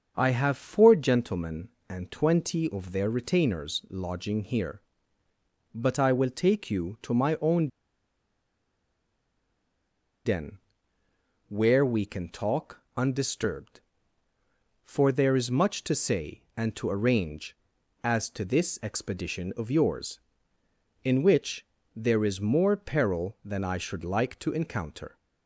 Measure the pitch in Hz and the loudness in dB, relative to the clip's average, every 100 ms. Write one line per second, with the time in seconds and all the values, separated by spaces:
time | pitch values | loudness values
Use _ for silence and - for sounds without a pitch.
0 | _ - 131 123 139 139 - - 226 208 | _ 0 0 2 0 -2 -6 6 8 8
1 | 131 123 120 90 82 80 98 _ _ 92 | 4 2 2 -4 -4 -6 -10 _ _ -10
2 | 92 - 151 170 165 165 160 98 90 95 | -10 -2 2 2 0 -4 -4 -4 -6 -2
3 | 104 120 - 180 147 85 73 - - 95 | -2 -2 0 2 2 0 -6 -8 -8 -6
4 | 90 90 - 107 101 120 80 - _ _ | -6 -6 -4 -4 -2 -2 -4 -8 _ _
5 | _ _ _ _ _ _ _ 113 127 127 | _ _ _ _ _ _ _ -2 -2 2
6 | 135 127 131 - 180 208 - 98 85 107 | 2 4 0 2 2 2 0 -2 -2 -8
7 | - 120 139 160 156 170 151 _ _ _ | -2 2 2 0 2 2 0 _ _ _
8 | _ _ _ _ _ _ _ _ _ _ | _ _ _ _ _ _ _ _ _ _
9 | _ _ _ _ _ _ _ _ _ _ | _ _ _ _ _ _ _ _ _ _
10 | _ _ - 90 71 - _ _ _ _ | _ _ -2 -2 -4 -14 _ _ _ _
11 | _ _ _ _ _ 104 113 131 139 113 | _ _ _ _ _ 0 4 4 4 0
12 | 101 98 87 - 104 143 - - _ - | -2 -6 -8 -4 -2 -2 -4 -20 _ -2
13 | 131 127 131 - 104 69 - - _ _ | -2 -2 -4 -2 -4 -4 -12 -20 _ _
14 | _ _ _ _ _ _ _ _ _ - | _ _ _ _ _ _ _ _ _ 2
15 | 139 131 135 131 120 127 196 - - 156 | 2 4 2 2 0 0 0 -2 -4 -2
16 | - 98 73 - _ - 113 - 104 98 | 0 -2 -4 -14 _ -4 -4 -2 -4 0
17 | 120 120 80 76 - _ _ _ _ _ | 2 2 0 -8 -14 _ _ _ _ _
18 | 117 117 - - 95 135 185 - 107 - | -2 -2 -2 -8 0 0 0 -6 -6 -8
19 | - 90 87 - 90 - 113 156 117 67 | -6 -6 -6 -6 -6 -6 -2 2 2 0
20 | - - _ _ _ _ _ _ _ _ | -10 -14 _ _ _ _ _ _ _ _
21 | 131 131 175 160 - - _ _ _ 113 | 0 4 4 4 0 -12 _ _ _ -4
22 | 113 113 107 95 104 143 196 202 - 151 | 2 2 2 0 0 2 2 0 -2 0
23 | 113 87 92 - 104 98 95 92 - 87 | 0 0 -4 -8 -8 -4 -2 -4 -4 -8
24 | 85 101 127 - 160 160 160 110 78 - | -2 -2 -2 -4 -4 -4 -4 -4 -6 -10
25 | - _ _ _ | -16 _ _ _